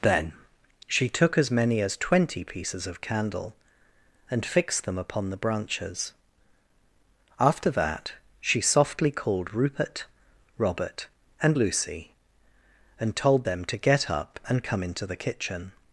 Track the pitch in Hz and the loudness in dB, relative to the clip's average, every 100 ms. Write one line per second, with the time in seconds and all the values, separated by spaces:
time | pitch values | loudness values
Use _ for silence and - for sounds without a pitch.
0 | 107 85 80 - _ _ _ _ - - | 4 2 0 -12 _ _ _ _ -4 -2
1 | 123 - 170 165 127 120 117 113 98 - | -2 2 2 4 2 2 2 2 0 -4
2 | - 185 170 - 87 92 87 92 90 85 | 2 2 2 -2 -8 -8 -8 -6 -8 -10
3 | - 110 107 92 101 - _ _ _ _ | -4 -2 0 -4 -8 -14 _ _ _ _
4 | _ _ _ 120 - 180 175 - - 92 | _ _ _ -4 2 0 2 -4 -4 -6
5 | 90 110 98 95 113 110 104 - 92 92 | -4 -4 -4 -2 -2 -2 -4 -6 -6 -6
6 | - _ _ _ _ _ _ _ _ _ | -10 _ _ _ _ _ _ _ _ _
7 | _ _ _ - 131 - 180 127 78 80 | _ _ _ 2 2 4 0 0 0 -2
8 | - - _ _ - 117 - 147 147 - | -10 -18 _ _ -2 0 4 4 4 2
9 | 151 - - 95 87 104 139 - - - | -2 0 0 0 -2 0 0 0 -4 -4
10 | - _ _ _ _ - 104 87 87 - | -14 _ _ _ _ -2 -2 0 -6 -8
11 | - _ _ _ 156 147 101 - - 80 | -16 _ _ _ 2 4 2 0 -4 -8
12 | 78 _ _ _ _ _ _ _ _ - | -14 _ _ _ _ _ _ _ _ -4
13 | 113 - 139 135 123 90 90 104 - 143 | -4 2 4 4 2 -4 -6 0 2 4
14 | - 78 - - - 127 - 101 90 90 | 2 -2 -4 -12 -2 -2 0 -4 -4 -6
15 | 95 90 - - - 92 92 _ _ | -8 -6 -6 -6 -8 -8 -10 _ _